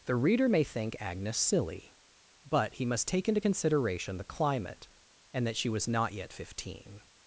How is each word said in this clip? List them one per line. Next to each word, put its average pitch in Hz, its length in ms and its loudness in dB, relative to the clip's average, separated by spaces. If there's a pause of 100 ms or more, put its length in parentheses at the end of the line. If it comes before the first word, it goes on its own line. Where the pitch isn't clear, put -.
The 127 100 2
reader 220 340 4
may 175 140 6
think 113 340 -4
Agnes 98 380 -4
silly, 92 580 0 (540)
but 120 260 2
he 127 120 -2
must 120 200 0
take 185 220 0
into 214 120 2
consideration 139 800 2
the 90 60 -6
climate, 135 640 -2 (460)
and 123 120 2
that 113 100 -2
she - 140 -2
was 107 180 -2
not 113 260 0
yet 98 180 -10
fifteen. - 720 -12 (240)